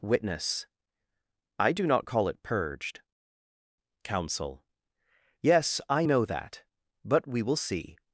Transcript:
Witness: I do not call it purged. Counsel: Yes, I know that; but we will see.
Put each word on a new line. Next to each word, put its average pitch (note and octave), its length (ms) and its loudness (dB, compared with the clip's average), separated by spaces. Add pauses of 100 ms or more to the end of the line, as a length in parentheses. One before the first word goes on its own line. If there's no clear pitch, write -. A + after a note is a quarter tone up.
Witness: G2+ 640 -2 (920)
I A2 140 4
do F#3+ 120 0
not C#3 200 4
call A2 220 2
it - 140 -4
purged. D#2+ 600 -6 (1000)
Counsel: D#2+ 640 -4 (760)
Yes, D#3+ 460 4
I D#3 200 2
know C3 180 4
that; - 400 -6 (400)
but C#3 240 0
we A#2+ 140 -2
will C3 160 0
see. D#2 400 -8 (160)